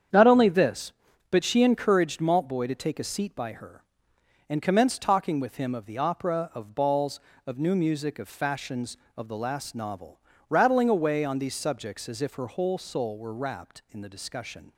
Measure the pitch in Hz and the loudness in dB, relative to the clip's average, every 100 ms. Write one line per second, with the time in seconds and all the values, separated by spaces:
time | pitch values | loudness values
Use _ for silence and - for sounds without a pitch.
0 | _ 190 233 247 220 170 135 - - _ | _ 8 10 10 6 6 2 0 -14 _
1 | _ _ _ 185 - 240 247 233 - 190 | _ _ _ 0 2 4 4 4 2 2
2 | 165 - 160 180 131 131 123 131 160 147 | 2 -2 2 0 0 -6 -4 -4 -6 -6
3 | 113 - 202 - 117 110 87 - _ _ | -8 -6 -6 -6 -10 -10 -18 -20 _ _
4 | _ _ _ _ _ 147 190 196 254 - | _ _ _ _ _ -4 2 4 4 2
5 | - 190 - 147 127 - 131 123 104 110 | 2 2 2 -4 -4 -4 -4 -6 -8 -4
6 | 156 170 180 165 165 120 104 107 143 143 | -4 -2 -4 -4 -6 -10 -10 -2 0 2
7 | 143 - _ _ - 127 160 190 160 151 | -2 -8 _ _ -12 -4 0 2 0 -2
8 | 147 139 101 - 143 139 - 127 120 - | -6 -8 -14 -6 -4 -4 -8 -8 -8 -12
9 | _ - 110 110 120 143 - 120 107 98 | _ -14 -10 -6 -6 -6 -10 -8 -8 -10
10 | 80 _ _ _ _ 160 247 254 240 196 | -14 _ _ _ _ 4 4 4 2 2
11 | 156 151 147 135 135 - 156 123 107 - | 2 0 -2 -4 -6 -4 -6 -6 -10 -12
12 | - 113 139 - 123 - 185 185 - 151 | -12 -8 -8 -6 -8 -4 -4 -4 -6 -6
13 | 117 107 113 110 135 104 85 - _ 107 | -6 -8 -10 -8 -8 -8 -14 -20 _ -14
14 | 101 98 - 127 - - 82 | -12 -14 -10 -10 -12 -16 -18